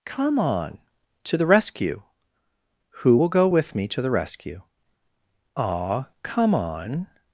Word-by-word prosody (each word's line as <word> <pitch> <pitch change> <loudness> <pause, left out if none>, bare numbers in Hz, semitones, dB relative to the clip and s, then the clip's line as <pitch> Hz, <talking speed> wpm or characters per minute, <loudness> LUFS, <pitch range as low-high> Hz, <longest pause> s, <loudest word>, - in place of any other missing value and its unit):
Come 285 +1 -1
on! - - -2 0.5
To 165 - 0
the 165 - +1
rescue! 205 +5 +3 1.0
Who 120 -2 +7
will 165 +8 +5
go 185 0 +4
with 160 -4 +1
me 100 -1 -2
to 125 - -3
the 130 0 -2
rescue? 95 -5 -4 1.0
Aw, 95 +8 -3
come 230 -2 +1
on! 105 - -4
155 Hz, 130 wpm, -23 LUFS, -, 1.0 s, Who